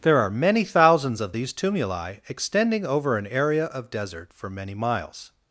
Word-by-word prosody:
There 160 -2 +5
are 105 -8 +2
many 195 - +2
thousands 160 - +5
of 105 -2 -6
these 125 +3 -6
tumuli 100 - -4
extending 215 -1 0
over 145 -6 0
an 105 - -5
area 150 +7 0
of 130 -6 -10
desert 90 -7 -9
for - - -13
many 95 0 -11
miles. 115 -1 -5
130 Hz, 175 wpm, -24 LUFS, 100-165 Hz, -, There